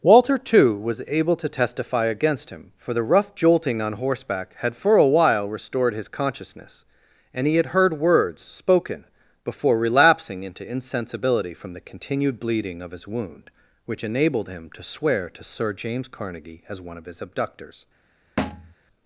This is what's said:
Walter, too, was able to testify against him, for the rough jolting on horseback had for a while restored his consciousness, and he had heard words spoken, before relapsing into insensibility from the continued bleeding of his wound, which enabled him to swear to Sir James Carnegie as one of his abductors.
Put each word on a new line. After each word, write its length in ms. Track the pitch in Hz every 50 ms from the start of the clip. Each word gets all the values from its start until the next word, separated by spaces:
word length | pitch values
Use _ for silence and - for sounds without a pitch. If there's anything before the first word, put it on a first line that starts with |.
| -
Walter, 360 | 165 208 247 240 - 277 254
too, 400 | - - 226 208 147 120 104 101
was 240 | 107 117 113 107 -
able 280 | - 143 160 160 160 175
to 120 | 165 -
testify 580 | 147 - - 123 - - - 117 - - 117 113
against 440 | 113 110 104 151 156 147 123 - -
him, 220 | 95 80 80 - _
for 160 | _ _ -
the 120 | 120 117 113
rough 320 | 113 160 196 208 - _
jolting 480 | - 165 165 170 160 - 143 117 110 110
on 100 | 107
horseback 640 | 107 107 127 135 131 - - - 98 92 92 _ _ -
had 140 | - 120 113
for 220 | - - 202 220
a 100 | 196 151
while 440 | 135 139 165 165 139 113 104 104 101
restored 440 | 107 98 - - - 131 127 120 107
his 140 | 107 98 -
consciousness, 800 | - - 139 135 127 - 92 - - - 85 - - - _ _ _ _ _ _ _ _ _ _ -
and 120 | 127 131
he 100 | 151 160
had 200 | 165 165 - -
heard 240 | 185 185 185 165 143
words 400 | 151 175 175 143 107 90 78 -
spoken, 640 | - - - - _ - 185 175 180 - 104 73 - _ _ _ _ _ _ _ _
before 340 | 120 113 - - 139 117 113
relapsing 640 | 117 117 117 135 151 165 156 - - - 101 92
into 240 | 95 95 87 - 95
insensibility 840 | 95 123 131 127 - - 123 113 - - 104 120 131 123 110 95 87
from 220 | 85 - - 95 87
the 80 | 85
continued 580 | _ - - 95 - - 139 139 139 143 127 101
bleeding 400 | 120 113 117 110 101 95 87 85
of 120 | 90 85
his 140 | 90 85 -
wound, 440 | 101 104 120 107 85 71 - _ - _ _ _ _ _ _ _
which 200 | - 113 - -
enabled 440 | 107 113 131 151 165 135 113 98 -
him 220 | 92 85 82 82
to 100 | - -
swear 460 | - - - - 147 156 127 101 90 82
to 160 | _ - -
Sir 300 | - - - 117 107 101
James 340 | - - 113 117 127 127 -
Carnegie 560 | - - 110 95 87 82 76 82 82 - _ -
as 100 | 104 92
one 160 | 90 87 85
of 80 | 85 80
his 160 | 87 82 -
abductors. 640 | 104 90 _ 135 117 - _ - - - - - - _ _ _ _ _ _ _ _ _ _ - - - - - - - _ _ _ _ _ _ _